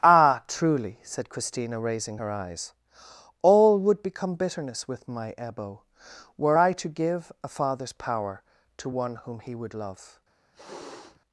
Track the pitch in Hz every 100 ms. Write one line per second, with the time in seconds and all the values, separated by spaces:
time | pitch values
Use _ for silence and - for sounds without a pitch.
0 | 170 170 147 123 - - 165 147 101 110
1 | - - 117 - - - 117 113 113 113
2 | 113 107 107 104 92 85 - _ _ _
3 | - - - _ 180 208 214 202 196 202
4 | 190 - 185 170 185 - 139 113 - 123
5 | - 120 110 - 117 107 101 101 _ _
6 | - - - - 147 156 180 185 175 156
7 | 165 175 - - 147 - 139 131 127 -
8 | - 113 101 95 _ _ _ - 135 127
9 | 123 113 - 117 131 117 113 107 101 92
10 | - _ _ _ _ _ - - - -
11 | - _ _